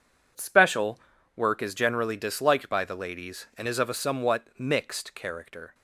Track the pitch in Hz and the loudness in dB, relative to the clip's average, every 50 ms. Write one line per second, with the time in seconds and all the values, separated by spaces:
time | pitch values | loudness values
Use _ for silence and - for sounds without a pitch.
0 | _ _ _ _ _ _ _ - - - _ 196 185 180 - 117 104 107 113 - | _ _ _ _ _ _ _ -14 -14 6 _ 8 8 8 4 0 -2 -2 -4 -8
1 | _ _ _ _ _ _ _ - 117 107 107 - 120 101 95 - 123 117 120 117 | _ _ _ _ _ _ _ 0 0 0 2 0 -4 -6 -2 2 2 2 2 2
2 | 113 113 110 101 104 104 - - 131 147 143 127 - - 107 98 95 92 95 92 | -2 -2 -2 -4 -4 -6 -4 2 4 4 4 4 0 -2 -2 -2 -2 -4 -6 -6
3 | 95 87 87 87 87 90 92 - - _ _ - 110 120 120 123 123 113 120 - | -6 -8 -8 -10 -10 -12 -12 -14 -18 _ _ -6 -6 -4 0 0 -2 -2 -2 -4
4 | - 143 135 131 123 120 113 - _ - _ - 131 131 147 117 - - - - | -2 -2 -2 0 2 2 2 2 _ -12 _ -8 -2 0 0 0 -2 -4 -12 -10
5 | - - _ - - 92 85 85 82 - - 85 82 - _ _ | -12 -12 _ -8 -8 -8 -8 -8 -12 -14 -16 -16 -16 -16 _ _